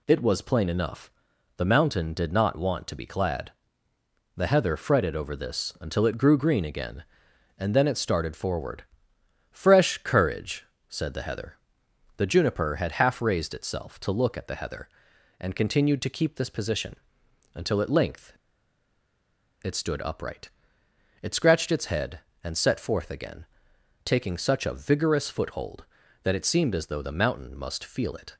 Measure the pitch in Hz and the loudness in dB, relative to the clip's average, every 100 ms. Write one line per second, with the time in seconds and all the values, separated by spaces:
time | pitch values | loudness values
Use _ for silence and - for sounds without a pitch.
0 | - 156 117 95 - 123 92 87 85 - | 4 4 4 2 2 2 2 0 -2 -6
1 | - _ _ _ _ - 90 120 156 95 | -20 _ _ _ _ -2 4 4 4 0
2 | 82 80 82 92 107 - 92 82 - - | -2 -2 0 2 0 0 -2 -2 -6 -12
3 | - 95 92 67 - _ _ _ _ _ | -8 -2 -2 -2 -8 _ _ _ _ _
4 | _ _ _ - 87 135 101 78 - 139 | _ _ _ -4 2 2 2 -4 2 2
5 | 90 76 71 71 64 - - - 82 - | 2 -4 -6 -6 -6 -8 -10 -10 -4 2
6 | 110 113 139 147 156 127 76 71 60 - | 2 4 4 4 2 0 -2 -6 -8 -10
7 | - _ _ _ _ _ 98 117 147 123 | -18 _ _ _ _ _ 2 4 4 0
8 | - 90 82 - 95 87 65 - - _ | 0 0 0 -4 -4 -2 -6 -12 -18 _
9 | _ _ _ _ _ - 190 190 170 - | _ _ _ _ _ 0 8 8 8 -2
10 | - 120 80 50 - - _ _ _ - | 2 4 4 0 -8 -12 _ _ _ -6
11 | 76 65 69 64 - _ _ _ _ _ | -6 -6 -6 -8 -10 _ _ _ _ _
12 | _ - 98 180 147 - 78 73 85 - | _ -4 2 4 2 0 -4 -2 -4 2
13 | 127 - 113 90 80 - - - - - | 2 2 0 2 -2 -8 -8 -8 -10 -6
14 | - 98 123 - - 67 - 53 - _ | -2 0 0 -2 -8 -8 -8 -10 -14 _
15 | _ _ _ _ 95 - 107 147 147 139 | _ _ _ _ -6 -2 0 2 2 2
16 | 131 - 156 - 127 - 104 107 - - | -2 -2 -2 -2 -6 -4 -2 -2 -4 -12
17 | _ _ _ _ _ - 87 104 104 151 | _ _ _ _ _ -10 -2 0 2 2
18 | 98 - - _ _ _ _ _ _ _ | 0 -4 -20 _ _ _ _ _ _ _
19 | _ _ _ _ _ _ 95 - - 71 | _ _ _ _ _ _ -8 -6 -4 -4
20 | 73 80 69 - - _ _ _ _ _ | -6 -6 -10 -12 -20 _ _ _ _ _
21 | _ _ - - 165 165 - 160 - 78 | _ _ -8 2 4 4 2 -2 -2 -4
22 | 65 67 _ _ 85 82 135 - - 104 | -4 -8 _ _ -8 0 0 0 -2 -2
23 | - - - - - _ _ _ _ _ | -2 -10 -10 -14 -20 _ _ _ _ _
24 | - 127 101 87 - 135 - 65 - 147 | -2 -2 -2 -4 -2 0 -2 -6 0 2
25 | 160 147 - - - - 53 - - _ | 4 2 0 -4 -4 -4 -10 -12 -20 _
26 | _ _ 95 95 - 170 151 87 76 73 | _ _ -2 0 0 2 2 0 -2 -6
27 | 71 78 113 127 64 69 65 - - - | -4 0 0 0 -10 -10 -8 -8 -10 -6
28 | 104 - - | -6 -6 -14